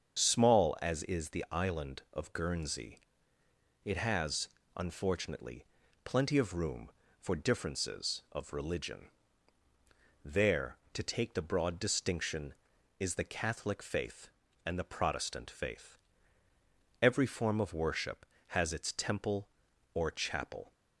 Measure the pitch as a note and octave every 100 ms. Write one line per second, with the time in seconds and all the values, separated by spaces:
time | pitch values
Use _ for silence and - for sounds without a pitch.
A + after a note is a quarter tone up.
0 | _ - - - A#2+ A2 D#2+ - E2+ D#2+
1 | F2 F2 D2+ E2+ - F2 F#2 D#2+ C#2+ C2+
2 | - - - - E2 E2+ D2+ - A1 -
3 | _ _ _ _ _ _ _ _ G#2 F2+
4 | A2+ F#2+ D#2 C#2 - _ _ - F2+ -
5 | G2 F2+ - D2+ A#1+ B1 - _ _ _
6 | - B2+ C#3 C#3+ A2 E2+ D#2+ A#1+ A1 _
7 | _ _ - E2 - A#2+ D#2 C2+ - G1+
8 | - - _ C#2+ C#2 D2 D2+ E2+ - G1+
9 | - _ _ _ _ _ _ _ _ _
10 | - _ C#2+ E2 G#2 D#2 B1+ - _ -
11 | - - A#2 - D#2 F2+ E2+ E2+ A2 -
12 | - E2+ - D#2+ C#2+ - _ _ _ _
13 | F#2 - - - A2 A#2 G#2 G2+ - F2
14 | A#1+ - - _ _ _ - F2 - -
15 | E2+ C2 - C2 A#1+ - C2 A1+ - -
16 | _ _ _ _ _ _ _ _ _ _
17 | B2 A#2+ C3 - A2 G#2+ G#2 D#2+ D#2+ D2+
18 | - - - _ _ F2+ E2+ E2 - -
19 | - G#2 G#2 G2+ G2+ _ _ _ _ -
20 | D#2+ - - D2 B1+ - - _ _ _